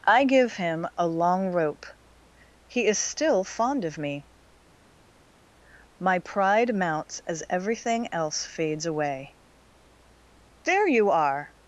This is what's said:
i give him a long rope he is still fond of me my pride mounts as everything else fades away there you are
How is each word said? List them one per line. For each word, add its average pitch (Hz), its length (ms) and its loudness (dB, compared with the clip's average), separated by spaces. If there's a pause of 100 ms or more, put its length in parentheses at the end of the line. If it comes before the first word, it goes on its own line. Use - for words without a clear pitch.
i 233 200 6
give 254 320 4
him 165 320 -2 (100)
a 175 80 2
long 180 460 0
rope 165 340 -2 (800)
he 233 220 -2
is 208 100 2
still 262 480 0
fond 247 400 -2
of 156 140 -6
me 143 280 -6 (1700)
my 185 200 2
pride 208 560 2
mounts 165 460 -2
as 165 280 -8
everything 226 640 -4
else 160 320 -4
fades 156 400 -6
away 147 540 -6 (1300)
there 392 220 2
you 220 240 4
are 147 440 0 (140)